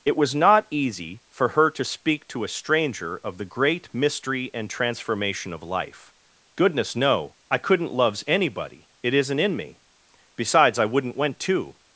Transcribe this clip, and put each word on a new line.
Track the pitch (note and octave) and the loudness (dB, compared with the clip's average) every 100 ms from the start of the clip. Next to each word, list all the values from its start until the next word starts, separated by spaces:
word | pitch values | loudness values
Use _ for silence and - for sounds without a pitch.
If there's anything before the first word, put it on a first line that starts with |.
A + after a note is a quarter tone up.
It | - D3+ | 2 2
was | C#3 | 2
not | C#3+ F3 G#3+ - | 4 6 6 4
easy | D3+ C3+ F#2 D#2+ G2+ _ | -4 -4 -6 -12 -14 _
for | - B2 | 0 2
her | D3+ D#3 | 4 2
to | - | 2
speak | B2 - D#3+ D3+ - | -6 -2 -2 -2 -4
to | B2 | -6
a | G2+ | -6
stranger | - - D#3 D3+ A2+ E2 F2+ | -6 0 0 0 -4 -8 -6
of | G#2+ F2+ | -10 -8
the | |
great | F#2+ A#2+ C#3 E3+ - | -10 0 0 0 -6
mystery | A#2+ D3 - C3+ C3 B2+ | -2 -2 -2 -6 -6 -6
and | A#2 G#2 | -8 -8
transformation | - A#2+ A2+ - G#2 G2+ F#2+ F#2 | -2 -2 -2 -4 -2 -2 -4 -8
of | E2 | -10
life. | E2 F#2 D2+ - - _ _ _ _ | -6 -6 -6 -12 -20 _ _ _ _
"Goodness, | - F#3 D3+ G#2+ | 0 2 2 -2
no. | A#2+ C#3 G#2 D2+ _ _ | 0 2 2 -2 _ _
I | C3+ | -4
couldn't | - F#3 E3 | 2 0 2
loves | B2 A#2+ G2+ - | 2 0 0 -2
anybody. | F3+ E3+ F2+ D2 - _ _ | 0 0 -4 -10 -12 _ _
It | B2 | 0
isn't | C3+ C3+ C#3 | 0 0 0
in | G3+ | -2
me. | C3+ C#2+ - _ _ _ _ _ | -2 -8 -16 _ _ _ _ _
Besides | - A2+ E3 C#3 A2+ | -6 2 6 6 4
I | |
wouldn't | G#2+ C3 B2+ - | 0 0 -2 -4
went | D3 C3 | -4 -4
to. | - F#3 D2 - _ | -2 -2 -2 -14 _